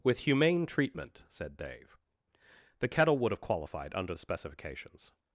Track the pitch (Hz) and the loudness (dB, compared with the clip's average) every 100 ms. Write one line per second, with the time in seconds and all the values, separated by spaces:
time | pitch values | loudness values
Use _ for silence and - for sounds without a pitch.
0 | 131 120 - 135 160 175 165 - 139 - | 2 2 2 4 4 4 0 0 0 -2
1 | 69 - - - 76 71 71 60 58 - | -12 -14 -20 -10 -10 -8 -10 -10 -18 -20
2 | _ _ _ _ _ - _ _ 123 - | _ _ _ _ _ -20 _ _ -2 4
3 | 160 143 113 101 - 92 76 76 73 87 | 6 6 2 0 -2 -2 -2 -8 -6 -4
4 | 90 85 - 85 80 76 80 - - - | -4 -6 -6 -6 -6 -10 -12 -12 -14 -20
5 | - _ _ | -20 _ _